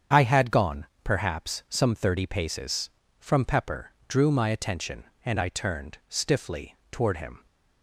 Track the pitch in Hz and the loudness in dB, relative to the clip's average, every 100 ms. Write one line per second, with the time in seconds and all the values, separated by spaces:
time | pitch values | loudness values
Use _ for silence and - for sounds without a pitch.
0 | _ 143 120 135 123 123 92 71 - _ | _ 6 6 4 4 2 2 -2 -12 _
1 | - 98 98 80 - - _ - 127 107 | -2 0 0 -4 -8 -12 _ 0 0 2
2 | 101 90 92 107 80 - 64 - - _ | 0 0 -2 -4 -4 -6 -6 -8 -8 _
3 | _ _ - 143 123 170 - 73 - _ | _ _ 0 0 2 0 -2 -10 -10 _
4 | _ 127 147 139 110 110 - 87 - - | _ 2 4 2 0 -2 -4 -6 -8 -12
5 | - _ - 110 92 - 104 78 71 - | -14 _ -4 -2 -2 -2 -4 -4 -10 -16
6 | _ - - 139 - 76 - _ _ - | _ -8 0 -2 -2 -10 -10 _ _ -4
7 | 113 85 62 64 _ _ _ _ | -2 -2 -8 -14 _ _ _ _